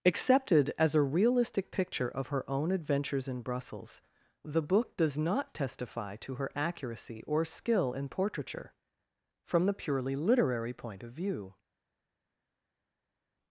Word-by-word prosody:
Accepted 180 Hz, -, +5 dB
as 160 Hz, -1 st, +4 dB
a 150 Hz, -, +7 dB
realistic 205 Hz, -, +2 dB
picture 180 Hz, -10 st, -1 dB
of 135 Hz, 0 st, -5 dB
her 135 Hz, -3 st, -2 dB
own 140 Hz, +6 st, 0 dB
adventures 140 Hz, -6 st, 0 dB
in 125 Hz, -2 st, -5 dB
Brussels, 125 Hz, +1 st, -7 dB, 0.4 s
the 160 Hz, +1 st, 0 dB
book 200 Hz, +10 st, +1 dB
does 155 Hz, -4 st, +2 dB
not 175 Hz, -, 0 dB
testify 120 Hz, -7 st, -5 dB
to 130 Hz, +4 st, -7 dB
her 135 Hz, +1 st, -4 dB
accuracy 130 Hz, -7 st, -4 dB
or 155 Hz, +2 st, +2 dB
skill 175 Hz, -, +1 dB
in 140 Hz, +1 st, -5 dB
portraiture, 205 Hz, -, -4 dB, 0.7 s
from 175 Hz, +1 st, +3 dB
the 200 Hz, -, +2 dB
purely 135 Hz, -6 st, -2 dB
literary 135 Hz, -, +2 dB
point 115 Hz, -5 st, -11 dB
of 120 Hz, -, -11 dB
view. 155 Hz, -, -5 dB
145 Hz, 135 wpm, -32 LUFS, 130-180 Hz, 0.7 s, a